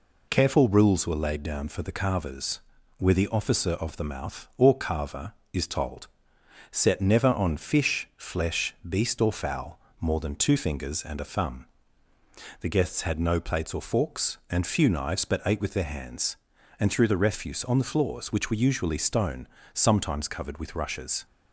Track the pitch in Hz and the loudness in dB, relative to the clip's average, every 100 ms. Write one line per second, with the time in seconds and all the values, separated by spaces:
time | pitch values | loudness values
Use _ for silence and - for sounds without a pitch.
0 | _ _ _ - 135 - 123 101 104 92 | _ _ _ 2 4 6 6 8 8 4
1 | - 78 76 76 76 73 76 - 78 - | 0 -2 -2 -2 -4 -6 -6 -6 -8 -2
2 | 98 92 71 67 - - _ _ _ _ | 0 0 -4 -8 -8 -8 _ _ _ _
3 | 92 90 101 110 - 120 92 82 80 - | 4 4 4 0 0 0 0 -2 -4 -4
4 | 76 67 69 - - - 131 131 - 78 | -6 -6 -8 -10 -18 6 6 6 -2 -4
5 | 73 69 73 _ _ 90 - - 64 - | -4 -8 -12 _ _ -6 -4 -4 -4 -8
6 | - _ _ _ _ - - - 107 92 | -18 _ _ _ _ -20 -10 0 2 2
7 | 95 113 127 101 92 76 - 151 135 - | 4 4 4 2 0 0 0 0 2 -4
8 | - _ - 90 82 - - - 90 92 | -8 _ -8 -2 -2 -2 -6 -8 -4 -2
9 | 120 - 110 - 73 65 65 - _ _ | -2 2 0 0 -6 -6 -10 -16 _ _
10 | 82 78 73 71 - 143 - 71 69 76 | 0 0 -2 -2 2 2 0 -4 -6 -8
11 | 78 76 71 - 80 64 - _ _ _ | -8 -8 -6 -4 -4 -6 -18 _ _ _
12 | _ _ _ - - - 92 95 87 - | _ _ _ -20 -20 -8 0 2 2 -2
13 | 87 80 85 85 - 85 78 80 - 113 | -4 0 2 2 0 -4 -4 -8 -2 -2
14 | 156 - - - _ 90 - - 143 78 | -2 -4 -6 -6 _ -2 -2 2 4 2
15 | 69 87 - 98 - 107 98 - 76 71 | -2 -4 -2 -2 0 -2 -2 -4 -4 -6
16 | 64 62 - - _ _ _ - 104 - | -10 -8 -8 -8 _ _ _ -2 0 4
17 | 113 92 98 - 73 - - 127 123 151 | 4 4 2 0 -8 -8 0 0 0 -2
18 | 135 120 - 107 - 110 127 131 87 78 | -2 -4 -4 -4 -2 0 2 2 -2 -2
19 | - 120 92 65 - - - - - 107 | 0 0 0 -4 -12 -18 -12 0 4 4
20 | - 73 - - 73 76 78 85 71 - | 2 -6 -6 -6 -8 -8 -8 -6 -6 -6
21 | 62 - - _ _ | -8 -8 -10 _ _